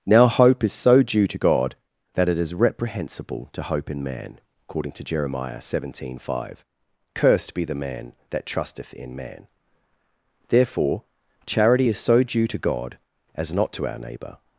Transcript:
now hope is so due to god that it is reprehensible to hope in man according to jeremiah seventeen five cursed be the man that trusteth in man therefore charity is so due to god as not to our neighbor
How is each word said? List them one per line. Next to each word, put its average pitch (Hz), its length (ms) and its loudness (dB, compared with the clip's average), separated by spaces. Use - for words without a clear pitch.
now 113 220 8
hope 127 360 6
is 107 100 0
so 131 300 4
due 107 240 2
to - 100 -6
god 65 400 2
that 90 140 2
it 85 80 0
is 82 160 -2
reprehensible 87 1000 -4
to 78 100 -8
hope 73 260 -4
in 71 140 -6
man 60 360 -8
according 71 240 -6
to 69 120 -12
jeremiah 67 580 -4
seventeen 65 560 -6
five 58 480 -8
cursed 120 400 2
be 87 100 -2
the 76 100 -4
man 64 380 -8
that - 160 -4
trusteth - 480 -6
in 64 240 -12
man 62 300 -12
therefore 98 560 2
charity 120 420 4
is 110 100 0
so 123 280 4
due 117 240 0
to 92 100 -6
god 62 400 -4
as 82 160 -4
not 98 220 0
to 71 120 -4
our 57 140 -8
neighbor 58 380 -12